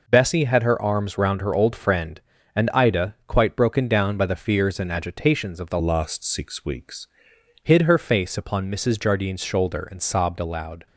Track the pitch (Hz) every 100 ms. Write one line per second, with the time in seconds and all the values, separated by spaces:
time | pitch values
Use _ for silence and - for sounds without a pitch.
0 | _ 123 131 170 135 127 117 120 104 104
1 | 101 - 98 98 98 92 113 - - 90
2 | 82 - _ _ _ 104 113 131 123 87
3 | 95 - _ 123 110 - 117 - 123 107
4 | 98 101 95 90 - 104 98 92 90 85
5 | 87 - 151 151 101 85 85 87 82 82
6 | 78 - - - 76 - 78 65 - -
7 | - _ _ _ _ _ - 165 165 170
8 | - 110 90 - - 101 95 101 127 110
9 | 107 98 95 95 - 98 92 - - 92
10 | - 98 87 87 85 82 80 85 -